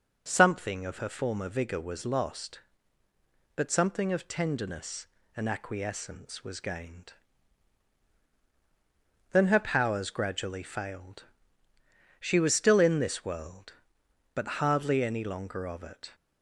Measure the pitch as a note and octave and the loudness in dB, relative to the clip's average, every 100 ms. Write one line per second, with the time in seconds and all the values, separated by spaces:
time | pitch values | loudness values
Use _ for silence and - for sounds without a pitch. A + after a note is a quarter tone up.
0 | _ _ - - F#3 - - F#2+ F#2 - | _ _ -6 6 6 6 -4 -4 -6 -6
1 | G#2+ - B2+ G#2+ F#2 A2+ A#2+ F2+ E2+ E2+ | -8 -4 -2 -2 -2 -2 -2 -4 -4 -6
2 | A#2+ C3 E2 - - - _ _ _ _ | -2 -2 -2 -6 -14 -16 _ _ _ _
3 | _ _ _ _ _ - C#3+ - F#3 G3 | _ _ _ _ _ -4 0 2 2 0
4 | F#3+ F3+ - - E3 C#3 G2 E2 - - | -2 -2 -4 -4 -2 -2 -4 -8 -10 -12
5 | - _ _ - A2 G2+ - G#2 G2+ G#2 | -14 _ _ -6 -4 -4 -6 -4 -4 -6
6 | - E2 G2 - G#2+ F#2 G#2 E2+ E2 F2 | -12 -14 -14 -14 -12 -8 -8 -8 -10 -16
7 | F2 - _ _ _ _ _ _ _ _ | -20 -20 _ _ _ _ _ _ _ _
8 | _ _ _ _ _ _ _ _ _ _ | _ _ _ _ _ _ _ _ _ _
9 | _ _ _ F#3 F#3+ G#3+ - C3+ A#2+ G2+ | _ _ _ 4 6 4 4 2 2 0
10 | F#2+ - G2+ G2 G2 F#2 F2+ - G2 F#2+ | -2 -2 -2 -2 -6 -8 -8 -8 -8 -10
11 | F#2 F#2+ - _ _ _ _ _ _ _ | -16 -20 -20 _ _ _ _ _ _ _
12 | _ _ - F3 D#3+ - G#3+ G#3 E3+ D#3+ | _ _ 2 4 4 4 6 8 8 6
13 | G#2+ - F#2+ E2+ F#2 F#2 - - _ _ | 0 -2 -6 -6 -8 -14 -20 -20 _ _
14 | _ _ _ - A2 - D3 D3 C#3+ C3+ | _ _ _ -6 -6 0 2 2 2 2
15 | A#2+ A2+ G#2+ F#2 F#2+ F#2+ F#2 E2+ E2+ - | 2 -2 -4 -6 -6 -6 -6 -8 -12 -14
16 | - - _ _ | -18 -20 _ _